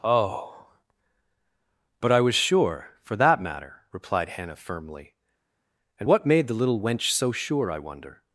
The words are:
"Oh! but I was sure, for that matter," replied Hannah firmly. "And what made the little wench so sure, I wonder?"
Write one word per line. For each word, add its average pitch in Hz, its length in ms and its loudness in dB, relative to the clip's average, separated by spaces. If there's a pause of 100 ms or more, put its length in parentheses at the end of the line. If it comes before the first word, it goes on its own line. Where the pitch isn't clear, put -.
"Oh! 110 600 0 (1300)
but 120 120 2
I 123 100 6
was 123 120 4
sure, 104 680 0
for - 140 -6
that 147 220 6
matter," 73 520 -10
replied 90 380 -4
Hannah 85 260 -10
firmly. 78 580 -12 (880)
"And 107 80 -2
what 202 180 4
made 151 220 2
the 117 80 -2
little 120 260 0
wench 117 300 -2
so 127 200 0
sure, 123 400 -4
I 78 60 -6
wonder?" 71 460 -14 (120)